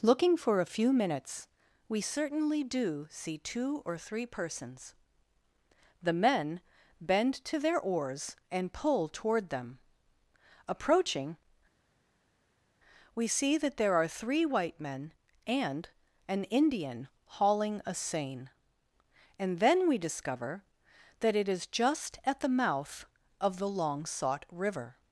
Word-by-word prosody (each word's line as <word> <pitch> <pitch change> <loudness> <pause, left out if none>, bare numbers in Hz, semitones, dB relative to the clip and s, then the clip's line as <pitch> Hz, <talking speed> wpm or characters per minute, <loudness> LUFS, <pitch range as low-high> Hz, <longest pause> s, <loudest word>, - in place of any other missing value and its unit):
Looking 305 +10 +7
for 230 - +2
a 180 - 0
few 230 +3 +3
minutes, 170 - 0 0.4
we 220 -3 -1
certainly 300 +4 0
do 240 - -2
see 160 -2 -7
two 255 - -4
or 170 -1 -5
three 220 +8 -6
persons. 150 - -8 1.1
The 170 -1 +2
men 175 - +3 0.4
bend 200 +9 +3
to 320 - -2
their 320 +3 +2
oars 155 - -3
and 185 0 -3
pull 270 - +1
toward 220 +2 -1
them. 125 -1 -7 0.9
Approaching, 220 - +2 1.8
we 230 0 0
see 280 +8 +3
that 290 -2 -1
there 205 -5 +3
are 165 0 +5
three 265 - 0
white 175 - -1
men 145 +2 -8 0.3
and 220 - -1 0.4
an 195 +1 -2
Indian 185 - +1 0.3
hauling 210 0 +3
a - - -4
seine, 135 -7 -4 0.9
and 185 -3 -2
then 345 +10 +6
we 275 -7 +4
discover 155 - -5 0.6
that 220 -2 +3
it 205 -1 +3
is 185 -3 -1
just 255 +6 +1
at 270 +1 0
the 290 - +1
mouth 240 - 0 0.3
of 190 -1 0
the 200 0 -1
long 160 -5 -2
sought 140 +2 -2
river. 170 - -4
200 Hz, 130 wpm, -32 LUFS, 160-255 Hz, 1.8 s, Looking